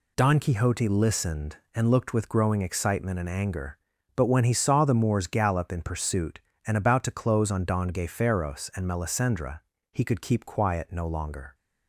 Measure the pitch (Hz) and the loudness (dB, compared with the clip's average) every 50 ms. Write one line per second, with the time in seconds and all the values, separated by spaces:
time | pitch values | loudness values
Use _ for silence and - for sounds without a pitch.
0 | _ _ _ - 127 139 147 147 - - 127 101 123 123 113 - 120 104 101 101 | _ _ _ 2 4 4 4 4 4 2 0 2 2 2 2 2 2 2 4 4
1 | 110 110 - - - 87 80 76 76 78 - - _ _ _ 113 113 117 123 127 | 2 2 2 0 -2 -4 -4 -4 -6 -8 -10 -12 _ _ _ 0 2 4 4 2
2 | - - - 113 101 - - 113 110 107 107 104 95 90 - - - 107 98 92 | 2 0 -2 -2 -2 0 0 2 2 2 2 0 -2 -2 -4 -2 -2 0 -2 -2
3 | - 92 92 90 85 90 90 95 101 101 87 80 67 69 - _ _ _ _ _ | -2 -4 -4 -4 -4 -4 -4 -2 -2 -2 -4 -4 -8 -8 -12 _ _ _ _ _
4 | _ _ _ - 127 110 127 127 117 123 117 - - - 139 143 156 139 127 113 | _ _ _ 0 2 4 4 4 4 4 2 2 2 2 4 4 4 4 4 4
5 | 113 110 104 101 90 - - 113 107 104 95 90 87 - 92 85 - - 90 - | 4 2 2 0 0 -2 -2 0 2 2 2 0 -2 -4 -6 -8 -6 -8 -8 -6
6 | - - - 95 82 76 - - _ _ _ _ _ - 110 110 95 120 123 131 | -4 -2 -2 -2 -2 -4 -8 -14 _ _ _ _ _ -2 -2 2 2 2 2 2
7 | - 123 - - - 117 110 107 107 104 101 92 90 87 92 90 92 90 82 92 | 0 -4 -8 -4 0 2 2 2 2 0 0 -2 -2 -2 -2 -2 -2 -4 -4 -6
8 | 87 82 - - 117 120 113 92 78 71 71 - - - - 95 92 90 90 87 | -6 -8 -4 -2 0 0 0 0 -2 -4 -8 -10 -14 -12 -8 -6 -4 -4 -4 -4
9 | 87 - - - 127 127 113 85 73 65 73 73 _ _ _ _ _ _ _ - | -4 -4 -2 -2 0 0 0 -2 -4 -10 -10 -14 _ _ _ _ _ _ _ -4
10 | 120 - 120 - - - 120 110 - - - - 104 95 87 85 - _ 90 87 | -2 -2 -2 -4 0 -2 -2 -2 -2 -6 -2 0 0 2 0 -2 -4 _ -6 -6
11 | 85 82 80 80 78 76 71 69 65 69 _ _ _ _ _ _ _ | -4 -4 -4 -4 -6 -6 -8 -12 -14 -16 _ _ _ _ _ _ _